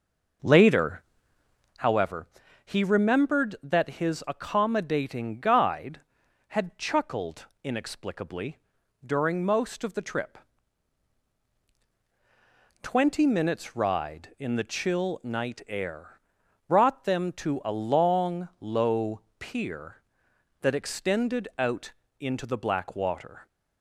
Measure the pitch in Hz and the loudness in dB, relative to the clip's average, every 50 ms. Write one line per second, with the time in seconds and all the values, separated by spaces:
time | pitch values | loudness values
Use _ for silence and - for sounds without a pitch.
0 | _ _ _ _ _ _ _ _ 131 127 139 165 208 226 147 95 80 76 90 - | _ _ _ _ _ _ _ _ 4 8 10 10 10 10 8 4 0 0 -4 -10
1 | _ _ _ _ _ _ _ _ _ _ _ _ _ _ _ - - 120 110 107 | _ _ _ _ _ _ _ _ _ _ _ _ _ _ _ -2 0 2 2 2
2 | 98 - 90 82 80 _ _ - _ _ - _ _ - - 196 202 180 208 208 | 2 0 -2 -12 -12 _ _ -20 _ _ -20 _ _ -4 -2 0 2 4 4 4
3 | 208 214 240 269 285 262 294 285 269 214 - - - 143 175 170 160 - 139 - | 4 4 4 2 2 2 2 0 0 -2 -6 -12 -4 0 0 0 0 0 -4 -2
4 | 170 165 160 - - - 139 _ - - - 208 208 220 226 220 175 147 156 147 | -2 -2 -2 -2 -6 -10 -10 _ -10 -2 0 0 2 2 0 -2 -2 -2 -2 -2
5 | 139 131 - 123 117 113 110 120 - 214 233 247 160 95 82 76 78 131 156 - | -2 -4 -6 -6 -6 -6 -8 -2 2 4 4 4 4 2 -2 -4 -10 -14 -16 -16
6 | _ _ _ _ _ _ _ _ _ _ - 214 190 180 _ - - - - 302 | _ _ _ _ _ _ _ _ _ _ -4 -4 -4 -4 _ -10 -6 0 0 0
7 | 285 - - 110 90 82 80 - - _ _ _ - 139 120 110 101 - - - | 0 0 -6 -6 -6 -6 -10 -12 -20 _ _ _ -8 -6 -6 -6 -6 -8 -14 -10
8 | - 98 87 - 98 80 90 87 98 139 160 _ _ _ _ _ _ _ _ _ | -10 -10 -8 -8 -10 -8 -6 -6 -6 -8 -10 _ _ _ _ _ _ _ _ _
9 | - 123 143 143 151 160 170 180 180 190 214 226 240 - - - - 208 - 208 | -6 -2 0 0 0 0 0 -2 0 0 0 0 0 -4 -8 -8 -8 -6 -6 -8
10 | - - - 156 - - _ - _ _ _ _ _ _ _ _ _ _ _ _ | -8 -4 -4 -4 -6 -6 _ -20 _ _ _ _ _ _ _ _ _ _ _ _
11 | _ _ _ _ _ _ _ _ _ _ _ _ _ _ _ _ _ _ _ _ | _ _ _ _ _ _ _ _ _ _ _ _ _ _ _ _ _ _ _ _
12 | _ _ _ _ _ _ _ _ _ _ _ _ _ _ _ _ - - - 247 | _ _ _ _ _ _ _ _ _ _ _ _ _ _ _ _ -16 0 2 4
13 | 277 294 - - 302 285 233 175 160 170 165 - - - - 120 107 98 95 85 | 4 4 4 4 2 4 4 2 2 0 -2 -4 -8 -10 -2 0 2 2 2 0
14 | 76 76 78 80 82 - - _ 139 123 120 117 107 - - - - 185 180 180 | -2 -4 -10 -14 -18 -20 -14 _ -4 -2 -2 -2 -2 -4 -6 -4 -2 -2 0 0
15 | 185 190 175 - - 123 117 117 120 123 117 - - - 104 101 95 87 78 78 | -2 -4 -4 -6 -6 -6 -4 -4 -4 -4 -8 -12 -12 -8 -6 -4 -4 -6 -8 -12
16 | - - - _ _ _ _ _ _ _ _ _ _ _ 165 196 233 262 269 _ | -16 -20 -20 _ _ _ _ _ _ _ _ _ _ _ 6 6 6 6 2 _
17 | _ 196 185 175 180 180 170 - - 160 139 - - 110 104 110 110 113 135 156 | _ -2 0 0 -2 -4 -6 -4 -2 -2 -2 -2 -2 -4 -4 -4 0 2 4 4
18 | 170 175 180 185 180 175 175 175 180 175 _ _ 104 107 110 113 117 117 113 113 | 4 4 2 2 0 -2 -4 -6 -8 -12 _ _ -10 -2 0 2 2 2 2 0
19 | 113 107 110 110 _ _ _ _ - - - 247 208 113 80 73 73 - - _ | 0 -4 -6 -10 _ _ _ _ -16 -10 -8 -6 -6 -6 -8 -10 -14 -18 -20 _
20 | _ _ _ _ _ _ _ _ _ _ _ _ - 135 131 147 - - - - | _ _ _ _ _ _ _ _ _ _ _ _ 0 0 0 0 -6 -6 -10 -4
21 | - 185 196 220 240 233 247 247 190 - _ - 127 120 120 - - - _ _ | -2 0 0 2 0 0 -2 -4 -6 -6 _ -2 0 0 -2 -4 -10 -18 _ _
22 | _ _ _ _ 147 131 131 123 - 117 127 110 113 107 98 92 90 - - 98 | _ _ _ _ -4 -4 -4 -4 -4 -4 -6 -4 0 -2 -2 -2 -2 -6 -6 -2
23 | 95 92 85 82 - - - - - _ _ _ _ _ _ _ | -2 -2 -2 -4 -10 -18 -18 -20 -20 _ _ _ _ _ _ _